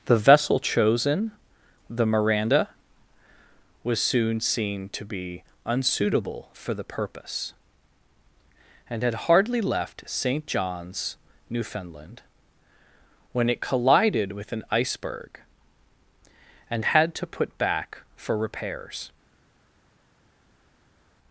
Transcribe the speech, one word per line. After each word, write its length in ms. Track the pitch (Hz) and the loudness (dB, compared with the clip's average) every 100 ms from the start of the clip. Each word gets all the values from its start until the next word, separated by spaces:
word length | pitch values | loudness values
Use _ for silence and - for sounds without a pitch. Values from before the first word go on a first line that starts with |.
The 120 | - 117 | 4 6
vessel 420 | 113 147 - - | 8 8 8 0
chosen, 720 | - - 110 120 143 160 220 - _ _ _ _ - | 2 2 4 4 0 0 -2 -8 _ _ _ _ -10
the 200 | 120 110 | 0 2
"Miranda," 640 | 107 107 107 110 143 208 - _ _ _ _ _ - - _ _ _ | 4 4 2 4 2 0 -10 _ _ _ _ _ -20 -20 _ _ _
was 180 | 120 117 | -2 -2
soon 380 | - 127 113 113 | 0 2 2 0
seen 500 | - - 104 101 98 | -2 -2 -2 -4 -6
to 160 | - | -10
be 380 | 104 98 92 87 - _ | -8 -8 -6 -10 -14 _
unsuitable 880 | - 123 131 - 202 143 98 62 - | -4 -2 -2 0 0 0 -2 -10 -14
for 200 | - - | -12 -6
the 100 | 101 | -6
purpose, 720 | - - 104 - - - - - _ _ _ _ _ _ _ _ _ _ - - _ | -6 -6 -6 -8 -10 -10 -10 -16 _ _ _ _ _ _ _ _ _ _ -20 -20 _
and 140 | 117 | -2
had 100 | 120 | -2
hardly 480 | 113 - 170 214 240 | -2 4 4 4 0
left 420 | 190 95 87 - - | 0 -2 -4 -10 -10
Saint 400 | - 127 143 - | -4 -2 -2 -2
John's, 680 | 110 92 90 87 90 - - _ - _ | -2 -2 -4 -8 -8 -8 -10 _ -20 _
Newfoundland, 720 | 120 107 101 90 76 80 117 - _ _ _ _ _ _ _ _ _ _ | -6 -4 -8 -10 -14 -16 -18 -20 _ _ _ _ _ _ _ _ _ _
when 160 | 123 120 | 0 0
it 140 | 120 | 0
collided 720 | - 127 123 160 220 143 98 | -2 2 6 6 4 0 -2
with 200 | 101 104 | -6 -6
an 120 | 113 - | -8 -2
iceberg 680 | 113 123 - 80 55 - - - _ _ _ _ _ _ _ - _ - - _ | -2 0 -6 -8 -10 -14 -20 -20 _ _ _ _ _ _ _ -20 _ -20 -20 _
and 160 | 117 | -4
had 280 | 110 156 170 | 2 4 2
to 140 | - 175 | -2 -10
put 320 | - 156 _ | -4 -6 _
back 400 | 98 82 - - - | -2 -2 -4 -16 -20
for 200 | - - | -14 -4
repairs. 760 | 110 110 - 104 73 50 - - _ _ _ _ _ _ _ _ _ _ _ _ _ _ _ _ _ _ _ _ _ _ | -2 -2 -6 -8 -8 -10 -14 -14 _ _ _ _ _ _ _ _ _ _ _ _ _ _ _ _ _ _ _ _ _ _